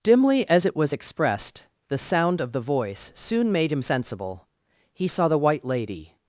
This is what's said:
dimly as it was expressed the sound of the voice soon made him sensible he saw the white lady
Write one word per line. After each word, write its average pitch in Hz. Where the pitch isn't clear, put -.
dimly 262
as 170
it 156
was 151
expressed -
the 139
sound 175
of 123
the 131
voice 117
soon 226
made 160
him 139
sensible 98
he 185
saw 170
the 156
white 147
lady 110